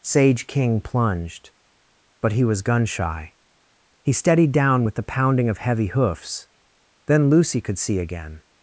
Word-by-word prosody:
Sage 135 -4 +3
King 120 -6 0
plunged. 100 -9 -4 0.7
But 115 -2 0
he 125 +3 +1
was 110 -5 0
gun 120 +3 +1
shy. 80 -5 -6 0.7
He - - 0
steadied 165 +3 +3
down 135 -4 +3
with 110 -2 -2
the - - -5
pounding 130 +1 +1
of 105 - -3
heavy 115 -3 -1
hoofs. 110 -5 -3 0.6
Then 150 -1 +4
Lucy 155 -4 +3
could 100 -4 -6
see 105 -1 -1
again. 80 -3 -9
120 Hz, 155 wpm, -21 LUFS, 100-135 Hz, 0.7 s, Then